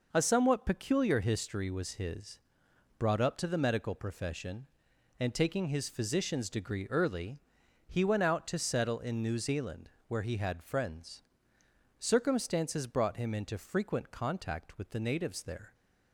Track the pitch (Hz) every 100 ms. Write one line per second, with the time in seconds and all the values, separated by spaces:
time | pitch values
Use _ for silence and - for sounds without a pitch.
0 | _ 165 156 240 254 247 - 185 - 269
1 | 247 127 98 110 - 101 95 92 90 -
2 | 90 85 98 - _ _ _ _ _ _
3 | 113 107 127 - 170 170 131 113 110 92
4 | 101 - 90 80 92 104 135 _ _ _
5 | _ _ 123 - 165 196 175 143 - -
6 | 107 156 - 147 107 113 95 101 95 139
7 | 175 90 90 143 _ _ _ _ - 175
8 | 190 214 175 160 - 170 - 127 117 117
9 | 120 113 113 117 110 143 117 82 87 _
10 | _ 113 107 113 101 87 - 139 107 80
11 | - - _ _ _ _ _ _ _ _
12 | - 233 254 254 - 170 160 156 127 131
13 | 107 101 117 107 101 104 - 185 208 139
14 | - - 120 185 - 80 - - - 117
15 | 113 151 175 - - 80 104 _ _ _
16 | _